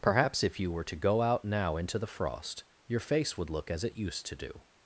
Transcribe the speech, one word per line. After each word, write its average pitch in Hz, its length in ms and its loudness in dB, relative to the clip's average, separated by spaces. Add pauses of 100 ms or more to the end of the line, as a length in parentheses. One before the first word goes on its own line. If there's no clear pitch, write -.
"Perhaps 120 420 4
if 92 160 0
you 92 120 0
were 82 120 -2
to - 120 -6
go 101 260 4
out 117 240 2
now 101 320 2
into 87 220 -2
the - 80 -2
frost, - 560 -6 (240)
your 117 120 0
face - 380 0
would 80 140 -2
look 78 180 -4
as 85 140 -2
it - 100 -2
used 101 320 -4
to - 100 -6
do." - 280 -12 (220)